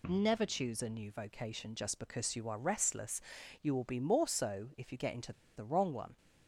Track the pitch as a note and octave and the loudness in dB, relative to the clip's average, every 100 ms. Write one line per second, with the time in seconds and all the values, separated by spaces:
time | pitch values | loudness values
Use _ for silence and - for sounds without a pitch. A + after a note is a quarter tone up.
0 | - F#3+ G#3 A3 G#3+ - B2+ A2 A#2 A2+ | 2 4 6 4 2 2 0 0 -2 -4
1 | G#2 A2 G2+ - A2+ A2 A2 A2+ G#2 - | -6 -6 -8 -4 -4 -4 -6 -4 -4 -4
2 | - B2 A2 A#2+ A2+ G#2+ D3 G#3+ - A2 | -4 -2 -2 -2 -2 0 0 2 2 2
3 | G#2+ - - - - - D3 C3 A#2+ B2 | -4 -6 -6 -14 -14 -2 2 2 2 0
4 | C#3 B3+ E4 - A2+ G2 A#2 D3 A#2+ B2+ | 4 6 6 2 0 -2 -6 -10 -10 -4
5 | B2+ B2 A#2+ - - - A2 E3 G3 A#2+ | -2 -2 -8 -12 -16 -12 2 4 4 0
6 | E2 - - _ | -6 -12 -20 _